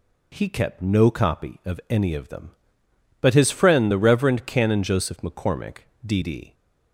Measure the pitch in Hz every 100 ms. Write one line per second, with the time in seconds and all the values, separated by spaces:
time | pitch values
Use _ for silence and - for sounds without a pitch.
0 | _ _ _ - 202 - 101 - 92 107
1 | 113 - 98 76 69 - 90 87 _ 113
2 | 95 76 65 - 82 _ _ _ _ _
3 | _ _ 135 131 131 - 190 151 107 98
4 | 110 120 139 123 - 131 110 104 95 95
5 | - - 87 - 107 71 55 - _ _
6 | 107 101 82 65 - _ _ _ _